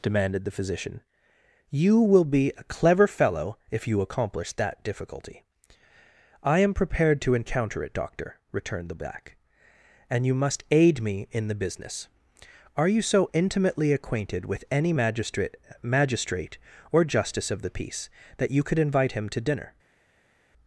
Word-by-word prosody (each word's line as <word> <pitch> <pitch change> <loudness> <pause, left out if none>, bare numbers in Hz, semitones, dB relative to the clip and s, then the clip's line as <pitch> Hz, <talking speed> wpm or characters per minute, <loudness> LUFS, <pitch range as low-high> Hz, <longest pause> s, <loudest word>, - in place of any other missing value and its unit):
demanded 100 -2 0
the 105 - -4
physician. 95 -1 -6 0.7
"You 195 +11 +5
will 195 -5 +7
be 140 -1 +2
a - - -17
clever 180 +5 +5
fellow - - 0
if 110 +2 -5
you 105 -3 +1
accomplish 95 - -4
that - - -4
difficulty." - - -10 1.0
"I 150 +5 +4
am 200 0 +5
prepared 160 -6 +2
to 125 0 +2
encounter 120 -1 -2
it, - - -9
doctor," - - -8
returned 85 0 -6
the - - -9
Black; - - -12 0.7
"and 120 0 0
you 130 0 +2
must 140 +1 -1
aid 155 -3 +7
me 105 -2 -4
in 110 -2 -3
the 105 - -3
business. 95 -4 -7 0.7
Are 150 +4 +3
you 220 +4 +3
so 200 -2 +3
intimately 180 -3 +2
acquainted 105 -10 -3
with 100 +1 -5
any 155 +6 +2
magistrate 115 -7 -1 0.2
magistrate 130 -1 -1 0.3
or 160 +2 +6
justice 150 - -1
of - - -5
the - - -5
peace, - - -8 0.3
that - - -1
you 140 +1 +3
could 170 +2 -1
invite 140 -4 +2
him 105 -1 -5
to 120 - -4
dinner?" 145 +4 -3
140 Hz, 155 wpm, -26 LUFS, 110-165 Hz, 1.0 s, will